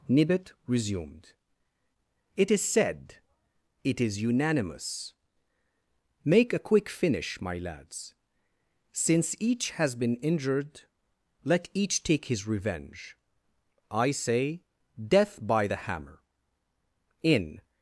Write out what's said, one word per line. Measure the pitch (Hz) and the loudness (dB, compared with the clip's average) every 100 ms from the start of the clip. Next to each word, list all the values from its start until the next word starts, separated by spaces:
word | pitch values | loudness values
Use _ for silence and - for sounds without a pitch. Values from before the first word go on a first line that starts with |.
| - | 4
Nibet | 131 160 185 185 _ - | 4 4 0 -2 _ -2
resumed. | 123 104 95 76 78 - _ _ _ _ _ _ _ _ _ _ | -2 0 -6 -8 -16 -20 _ _ _ _ _ _ _ _ _ _
"It | - 190 | -2 2
is | 208 | 2
said! | - 226 123 76 65 - _ _ _ _ _ _ | 2 2 0 -4 -14 -20 _ _ _ _ _ _
It | 135 123 | -4 0
is | 117 101 | -2 0
unanimous! | 113 120 156 156 92 65 - - - _ _ _ _ _ _ _ _ _ _ _ | 0 2 2 0 -2 -8 -12 -12 -14 _ _ _ _ _ _ _ _ _ _ _
Make | 143 196 240 | 4 4 6
a | 170 | -2
quick | - 214 - | 4 2 2
finish, | - 180 101 - - | -2 0 0 -4 -8
my | 92 87 | -6 -6
lads! | 87 76 67 - - _ _ _ _ _ _ _ _ | -6 -10 -16 -16 -16 _ _ _ _ _ _ _ _
Since | - - 165 160 - | -4 2 2 2 -2
each | 220 240 - | -2 -2 -4
has | - 151 120 | -2 -2 0
been | 120 120 | -2 0
injured, | 147 170 131 135 147 - _ _ _ _ _ _ | -2 -2 0 -2 -4 -16 _ _ _ _ _ _
let | 131 175 - | 0 0 0
each | 190 196 - | -4 -2 -2
take | - 151 - | 0 0 0
his | 113 101 | -4 -2
revenge! | 107 101 82 71 - - - _ _ _ _ _ _ _ | -2 -2 -6 -12 -18 -20 -20 _ _ _ _ _ _ _
I | 107 131 | 0 0
say: | 143 - 120 139 170 _ _ _ - | 0 0 0 0 -6 _ _ _ -14
Death | 110 190 208 - | 4 4 4 -2
by | 107 113 101 | 0 0 2
the | 98 - | -2 -6
hammer!" | 85 71 80 _ _ _ _ _ _ _ _ _ _ | -8 -10 -20 _ _ _ _ _ _ _ _ _ _
In | 160 131 80 - _ _ | 2 2 0 -12 _ _